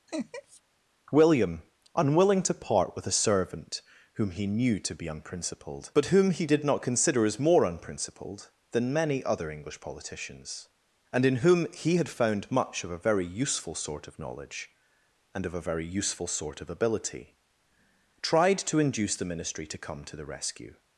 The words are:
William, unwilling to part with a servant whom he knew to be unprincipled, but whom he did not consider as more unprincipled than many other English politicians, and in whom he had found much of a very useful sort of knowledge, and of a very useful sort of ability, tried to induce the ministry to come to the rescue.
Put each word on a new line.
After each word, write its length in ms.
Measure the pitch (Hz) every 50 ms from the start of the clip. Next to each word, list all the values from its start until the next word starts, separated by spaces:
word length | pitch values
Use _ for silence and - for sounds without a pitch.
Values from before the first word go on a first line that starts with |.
| _ _ 330 320 - - - 539 _ _ - - _ _ _ _ _ _ _ _ _ -
William, 520 | - 147 156 165 160 127 101 87 85 82 - _ _ _ _ - _
unwilling 480 | - 139 139 147 165 190 202 202 190 175
to 100 | - 180
part 420 | - - - 117 95 82 - -
with 120 | - -
a 40 | 101
servant 680 | - - - 113 104 95 90 - - 80 - - - - _ _ - - - _ _
whom 140 | - 110 95
he 160 | 85 90 101
knew 340 | 98 101 110 127 127 110 87
to 160 | - - 90
be 120 | 78 85
unprincipled, 840 | 80 78 76 - - - 87 82 - - _ - - 71 71 69 - _
but 120 | 147 139
whom 220 | - 165 196 190 196
he 160 | 170 - 175
did 180 | 143 151 143 143
not 200 | 143 127 98 -
consider 420 | 135 123 117 - 165 139 123 110
as 140 | 107 104 -
more 260 | 139 160 175 160 113
unprincipled 840 | 90 85 82 - - 76 71 - - _ - 78 - 98 101 - - _ _ _ _ -
than 200 | 117 120 127 139
many 300 | 156 165 151 139 131 -
other 260 | - 110 92 85 78
English 320 | 76 76 73 76 - -
politicians, 880 | - 76 69 71 - - - - - - 69 67 67 - - - - _ _ _ _ _ _ _ _ _
and 140 | - 127 127
in 120 | 135 131
whom 340 | 120 113 175 180 175 160 - -
he 220 | - - - 175
had 140 | 175 151 -
found 420 | - - 120 110 107 101 - -
much 320 | 127 131 110 - - - -
of 80 | 87
a 80 | 87 82
very 260 | - 113 107 98 90
useful 480 | 87 87 104 135 143 - - - 85 78
sort 340 | - - - 76 73 -
of 120 | - - -
knowledge, 520 | 78 64 64 69 69 65 - - - - _ _ _ _ _ _ _ _ _ _ _ _ _
and 140 | 95 92
of 80 | 90 85
a 60 | 87
very 240 | 82 85 82 82 82
useful 420 | 85 92 101 92 - - - 90
sort 340 | - - - - 76 71 -
of 80 | 82 -
ability, 680 | 85 - 117 117 110 95 - - - 64 - _ _ _ _ _ _ _ _ _ _ _ _ _ _ _ _ _ _ _
tried 380 | - - 165 160 170 190 196 180
to 200 | - - - 156
induce 360 | 151 139 113 110 104 95 -
the 100 | - 95
ministry 400 | 90 87 82 80 - - - 78
to 140 | - - 90
come 260 | - - 78 71 73
to 120 | - -
the 80 | 76 76
rescue. 480 | 69 69 67 - - - - 57 57 - _ _ _ _